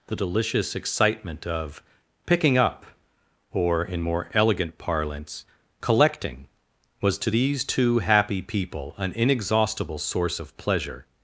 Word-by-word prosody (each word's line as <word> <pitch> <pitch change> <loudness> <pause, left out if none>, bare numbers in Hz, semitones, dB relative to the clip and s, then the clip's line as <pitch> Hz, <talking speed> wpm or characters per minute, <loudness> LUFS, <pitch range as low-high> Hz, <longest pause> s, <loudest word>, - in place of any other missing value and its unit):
The - - -4
delicious 105 +3 -1
excitement 105 -8 0
of 80 -3 -5 0.4
"picking 155 -7 +4
up," 125 - +2 0.7
or, 85 -1 +1
in 90 -2 -5
more 85 +1 -2
elegant 105 -6 +2
parlance, 75 -2 -4 0.4
"collecting," 65 +2 +2 0.5
was 100 -1 +2
to 110 - -1
these 130 +4 +1
two 120 -3 +2
happy 105 -3 +3
people 90 -10 -5
an 95 -1 -2
inexhaustible 110 - +1
source 85 +3 -1
of - - -11
pleasure. - - -3
95 Hz, 125 wpm, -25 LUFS, 85-110 Hz, 0.7 s, picking